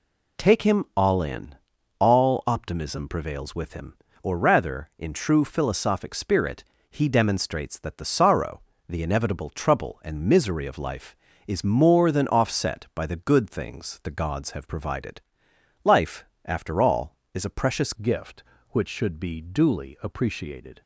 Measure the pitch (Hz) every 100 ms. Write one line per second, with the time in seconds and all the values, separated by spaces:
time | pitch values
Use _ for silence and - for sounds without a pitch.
0 | _ _ _ - 185 226 208 208 - -
1 | 95 92 78 58 52 - _ _ _ _
2 | 107 123 131 131 - 117 - 87 76 -
3 | 71 85 78 69 71 85 78 - 69 _
4 | _ _ 98 87 131 185 82 67 76 _
5 | 80 76 - 151 143 - 139 98 113 98
6 | - - - 196 78 - _ _ _ -
7 | 147 120 107 98 - 80 71 - 76 -
8 | 71 - 185 135 - - _ _ - 85
9 | 82 107 113 87 78 - - 147 65 -
10 | 80 78 87 175 113 80 69 69 67 67
11 | - _ _ _ - 95 101 113 165 175
12 | 170 143 139 117 110 - 85 - - -
13 | 78 82 - 143 107 - 62 67 - -
14 | - 73 78 69 67 73 - 82 73 67
15 | 60 - _ _ _ _ _ _ 196 165
16 | 82 - _ _ - 85 - 82 123 62
17 | 76 _ _ 92 98 - 135 - 143 -
18 | 107 90 - - _ _ _ 123 95 -
19 | 107 80 87 80 82 95 160 92 67 69
20 | - - 120 - 80 65 - 62